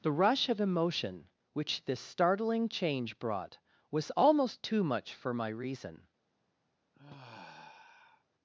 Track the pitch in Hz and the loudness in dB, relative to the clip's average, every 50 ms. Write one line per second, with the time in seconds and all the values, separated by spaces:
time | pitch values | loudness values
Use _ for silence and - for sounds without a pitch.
0 | - 160 143 151 185 214 269 269 - - 226 196 208 190 180 165 165 175 160 - | 0 0 2 4 4 4 4 2 0 0 0 0 2 2 2 2 2 2 0 -2
1 | - 98 92 85 69 _ _ _ _ _ _ 151 151 - - - _ - 131 - | -4 -4 -6 -8 -14 _ _ _ _ _ _ -6 -4 -4 -6 -6 _ -4 -4 -4
2 | - - - - 175 175 196 196 226 220 226 226 233 220 - - 190 160 143 131 | -6 -12 0 2 4 4 4 2 0 0 2 0 0 -2 -2 -2 0 0 0 0
3 | 120 107 - _ - 117 104 95 85 82 - - _ _ _ _ _ _ - 156 | -2 -4 -6 _ -4 -4 -2 -4 -6 -8 -14 -20 _ _ _ _ _ _ -2 -2
4 | 151 - - 160 220 294 311 294 269 240 - _ - - 220 214 190 151 123 104 | -2 0 2 6 6 8 8 6 2 0 -2 _ -6 -2 0 0 2 2 0 -2
5 | - - - - - 131 120 120 113 110 110 113 127 127 135 - - 87 80 - | -2 -8 -16 -6 -4 -4 -2 -2 -2 -4 -4 -6 -6 -6 -6 -8 -10 -12 -14 -14
6 | 90 _ _ _ _ _ _ _ _ _ _ _ _ _ _ _ _ _ _ _ | -20 _ _ _ _ _ _ _ _ _ _ _ _ _ _ _ _ _ _ _
7 | 139 143 143 139 127 120 113 104 98 - - - - - - - - - - - | -20 -20 -20 -18 -18 -18 -18 -18 -18 -18 -20 -20 -20 -20 -20 -20 -20 -20 -20 -20
8 | - - _ _ _ _ _ _ | -20 -20 _ _ _ _ _ _